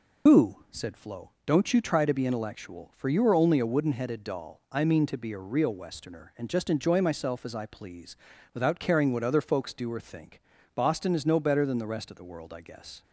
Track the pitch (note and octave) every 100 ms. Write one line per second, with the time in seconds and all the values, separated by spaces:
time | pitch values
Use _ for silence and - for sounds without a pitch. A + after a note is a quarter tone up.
0 | _ _ D4 B3 G#2 - _ - A2 -
1 | G#2+ F#2+ E2 _ - D#3 - A#3+ - E3
2 | D3+ C3+ B2+ B2 G#2+ G#2+ - F2 E2 _
3 | C3 D#3 A#3+ F3 E3 D3+ A2+ C3 D3+ A#2+
4 | B2+ A2+ G#2 F#2 D#2+ D#2+ _ C3+ D#3+ D#3+
5 | D3 C#3 A2+ G2+ F#2+ C3+ D3 F#2+ E2+ -
6 | F2+ E2 D#2+ - A#2 F3 F3+ D3+ E3 F3+
7 | F3+ C#3+ C3 B2 B2 A2 G#2+ - G2+ F2
8 | D#2+ - - - _ B2 B2+ F3 - D#3+
9 | C#3+ A#2+ A#2 D3+ - C#3+ - - A#2 A#2
10 | - E2+ - - _ _ _ - C3 D#3+
11 | F#3+ E3+ C#3+ E3 D3 C#3+ C#3+ B2 A2 A2+
12 | - - F2+ E2+ E2 E2 E2 E2 - -
13 | _